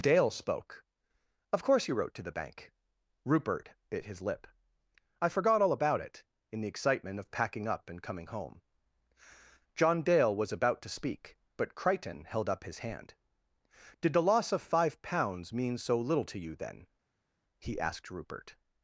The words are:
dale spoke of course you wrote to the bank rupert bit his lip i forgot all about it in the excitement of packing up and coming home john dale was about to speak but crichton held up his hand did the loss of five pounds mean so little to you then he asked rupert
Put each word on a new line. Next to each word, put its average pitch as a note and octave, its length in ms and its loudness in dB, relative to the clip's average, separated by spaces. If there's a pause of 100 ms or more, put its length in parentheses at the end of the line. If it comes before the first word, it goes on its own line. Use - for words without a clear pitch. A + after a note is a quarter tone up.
dale C#3+ 300 4
spoke - 520 -6 (680)
of F#3+ 80 -2
course C4+ 260 4
you D#3 60 -2
wrote G#2 220 -2
to - 80 -10
the E2+ 80 -6
bank D#2 400 -10 (520)
rupert B2 520 0 (160)
bit G2+ 160 -4
his F#2+ 120 -12
lip F#2+ 280 -4 (760)
i E3+ 80 2
forgot G#3 320 2
all F#3+ 100 4
about C3+ 300 2
it - 220 -14 (280)
in A2 100 -6
the G#2+ 60 -4
excitement G2+ 520 -2
of G2 100 -12
packing A2 380 -4
up G2 200 -4
and F2 140 -12
coming F2 240 -8
home F2 380 -10 (1120)
john E3 280 4
dale C3+ 300 6
was G#2 200 0
about A#2+ 300 2
to G2+ 120 -10
speak - 420 -8 (200)
but - 180 -4
crichton B2 480 -2
held A2 260 -2
up F#2+ 140 -2
his F2 160 -10
hand - 360 -10 (840)
did D#3+ 140 2
the E3+ 100 6
loss G#3 300 4
of F#3 80 0
five E3 400 0
pounds G2+ 500 -2
mean B2 260 -2
so A#2 220 2
little B2+ 240 0
to - 160 -8
you D#2+ 160 -8
then - 320 -12 (720)
he A2 220 -6
asked D#2+ 300 -4
rupert - 460 -12 (260)